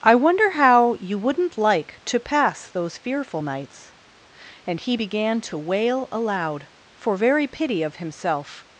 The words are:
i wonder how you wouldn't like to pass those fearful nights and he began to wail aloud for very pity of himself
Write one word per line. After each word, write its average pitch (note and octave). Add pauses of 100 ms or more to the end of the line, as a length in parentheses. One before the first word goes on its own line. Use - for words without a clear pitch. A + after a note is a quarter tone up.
i A3+
wonder F4+
how B3
you G3
wouldn't C#4+
like G#3
to A#3+
pass C4
those E3+
fearful B3+
nights C#3 (720)
and F3
he B3
began A3
to F3+
wail G#3+
aloud F#3 (280)
for G#3+
very C4
pity C4
of D#3
himself D#3 (140)